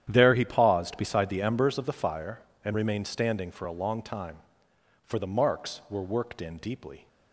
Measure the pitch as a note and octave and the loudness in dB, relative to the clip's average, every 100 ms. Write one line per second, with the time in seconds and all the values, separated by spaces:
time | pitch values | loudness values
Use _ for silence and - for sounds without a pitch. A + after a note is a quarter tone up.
0 | - A2+ B2+ B2 - - A#2 F2 F2 - | 4 8 8 6 2 4 6 6 0 -8
1 | G#2 G#2+ G2 F#2+ G#2 A#2 C#3 C3+ C3 - | -2 0 0 0 -2 2 0 0 -6 -4
2 | E2+ D#2+ E2 A2+ - _ G#2 G#2+ G#2+ G#2 | -4 -4 -10 -12 -20 _ -4 -2 -2 -2
3 | G2 - A#2 G#2+ F2 - F2+ E2+ G2+ A2+ | -6 -2 -2 -2 -6 -8 -10 -4 -4 -4
4 | - A2 E2+ D#2 _ _ _ _ _ _ | -8 -8 -8 -12 _ _ _ _ _ _
5 | _ A2+ F#2+ G#2 C#3+ E2 - - - G2+ | _ -6 -2 0 0 0 -8 -14 -8 -8
6 | F#2 A2+ A#2 - E2 E2 G#2 - D2+ C#2 | -4 -4 -4 -10 -10 -8 -10 -10 -12 -18
7 | _ _ _ | _ _ _